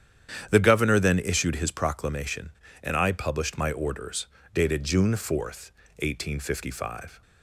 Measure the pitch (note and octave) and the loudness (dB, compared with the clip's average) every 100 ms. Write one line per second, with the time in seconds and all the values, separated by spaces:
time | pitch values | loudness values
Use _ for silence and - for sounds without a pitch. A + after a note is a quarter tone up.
0 | _ _ - - - G#2+ G2+ A2 A2+ G#2 | _ _ -16 -16 4 6 8 6 6 6
1 | F#2+ F2+ - F2+ F2 D2 E2 - D#2 D2+ | 6 2 0 0 0 -2 -4 -2 -4 -2
2 | D2+ D2 C#2+ - D#2 _ - - - D#2 | -6 -6 -6 -8 -10 _ -20 -10 -4 0
3 | F#2+ F2+ - D2+ D2+ - D#2 C#2 D2 C#2 | 0 0 -2 -2 -4 -2 -4 -2 -4 -4
4 | - - - - - - E2 D#2 C#2+ F#2 | -8 -8 -10 -18 -6 0 2 0 2 4
5 | G2+ A2+ - D2+ A1 - - _ - - | 4 0 -2 -2 -2 -12 -18 _ -20 -6
6 | D#2 C#2 D2 C#2+ - - C2 - A1+ A1+ | -6 -4 -6 -6 -4 -6 -6 -8 -8 -8
7 | - - _ _ | -14 -18 _ _